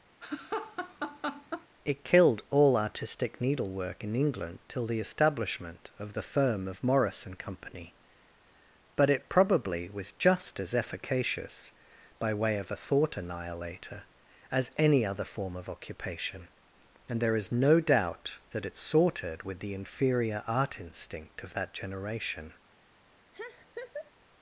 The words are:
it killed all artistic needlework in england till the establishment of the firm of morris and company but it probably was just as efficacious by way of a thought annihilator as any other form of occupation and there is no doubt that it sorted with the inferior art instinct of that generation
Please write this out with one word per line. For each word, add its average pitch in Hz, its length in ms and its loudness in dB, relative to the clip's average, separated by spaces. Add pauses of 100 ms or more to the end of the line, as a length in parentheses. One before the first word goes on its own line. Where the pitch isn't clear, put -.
(1800)
it - 200 -4
killed 160 460 8
all 143 260 8
artistic - 640 -2
needlework 95 640 -2
in 110 140 -2
england 104 420 -2 (100)
till 120 180 -4
the 113 120 0
establishment 107 1000 -2
of 104 140 -10
the 101 140 -6
firm 117 400 2
of 92 160 -8
morris 123 420 2
and 90 140 -10
company - 560 -12 (1000)
but 143 140 6
it 139 180 2
probably 135 600 4
was 98 240 -8
just - 460 2
as 98 160 -4
efficacious - 960 -4 (460)
by 110 160 0
way 107 240 2
of 98 140 -4
a - 40 -2
thought 147 400 2
annihilator 87 880 -8 (460)
as 131 260 0
any 151 280 4
other 98 200 -2
form 92 320 -6
of 90 120 -8
occupation - 800 -10 (600)
and 117 120 -2
there 113 160 2
is 107 160 -2
no 135 280 6
doubt 113 600 2 (100)
that 101 160 -6
it - 100 -8
sorted 156 680 0
with 92 160 -6
the 101 160 -6
inferior 113 720 0
art 123 340 -2
instinct - 600 -10
of 90 100 -14
that 95 220 -4
generation 98 840 -8 (1800)